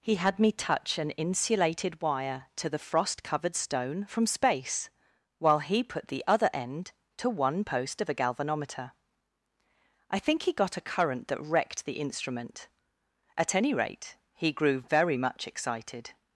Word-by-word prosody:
He 220 - +3
had 195 +1 +2
me 220 0 +7
touch 210 - 0
an 155 -2 -2
insulated 175 0 +1
wire 135 -4 -2
to 160 - -3
the 150 0 -3
frost 160 +1 0
covered 170 +3 -2
stone 140 +11 -2
from 230 +3 +1
space, 225 - +2 0.5
while 155 -2 +6
he 200 +11 +1
put - - -8
the - - -5
other 220 +1 +5
end 145 +10 -6 0.3
to 245 - 0
one 170 - +1
post 130 -1 -3
of 215 - -2
a 150 - 0
galvanometer. 135 0 -2 1.2
I 195 - 0
think 305 +10 +1
he 365 - +2
got 195 - 0
a - - -5
current 155 -11 0
that - - -3
wrecked 160 +2 0
the - - -5
instrument. 130 -4 -6 0.7
At 165 +4 +2
any 250 +10 +3
rate, - - -3 0.2
he 160 -2 +1
grew 140 -3 +2
very 155 +3 +4
much 125 0 -2
excited. 120 0 -6
160 Hz, 160 wpm, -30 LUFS, 135-195 Hz, 1.2 s, me